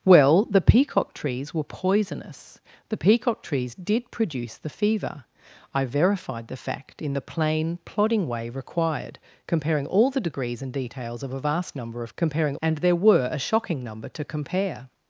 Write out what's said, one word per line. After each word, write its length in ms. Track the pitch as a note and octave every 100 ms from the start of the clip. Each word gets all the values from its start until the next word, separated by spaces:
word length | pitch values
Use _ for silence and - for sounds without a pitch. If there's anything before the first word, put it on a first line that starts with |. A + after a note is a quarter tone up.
"Well, 420 | F#3 F3 C#3 E3+
the 160 | A#3 F#3+
peacock 520 | - A#3 C#4+ - -
trees 400 | - C#3+ B2 D3
were 100 | D#3+
poisonous. 960 | D3 - F#3 G3+ G3+ C#3 - - - - _ - _
The 80 | -
peacock 460 | F3 A#3 - G#3+
trees 320 | - C3+ B2
did 380 | D3+ F3 A3 -
produce 440 | - G#3 C3 A#2+ -
the 140 | D3+
fever. 560 | - G#3 A3 D3+ C#3+ - _ _ - -
I 100 | C#3
verified 640 | C3 C#3 F3+ G3+ - A#2 A2+
the 80 | C3+
fact 460 | - C3 - -
in 100 | D3+
the 100 | C#3
plain 580 | - - D#3 D#3 D#3+ E3+
plodding 420 | - - G#3+ A3 D3+
way 240 | A#2 A#2
required, 720 | B2+ - - E3 C3+ - - _ _ -
comparing 420 | E3 D3 D#3 C#3
all 220 | G3 B3+
the 120 | C4
degrees 400 | F3 C#3 B2 A#2
and 100 | C3
details 500 | C3+ B2 C3+ A#2 A#2
of 120 | C3+
a 80 | C3
vast 340 | C#3+ D#3+ F3 C#3
number 260 | A#2 A#2
of 120 | A#2
comparing; 420 | - E3 D3+ D3+ C#3
and 160 | D#3+ D3+
there 180 | F3
were 360 | F3 G#3 F3 B2
a 60 | C#3
shocking 440 | - A3 - C#3+
number 260 | B2 A2 A#2
to 160 | -
compare. 680 | D3 D3+ C#3+ F#3 G3 B2 C3 _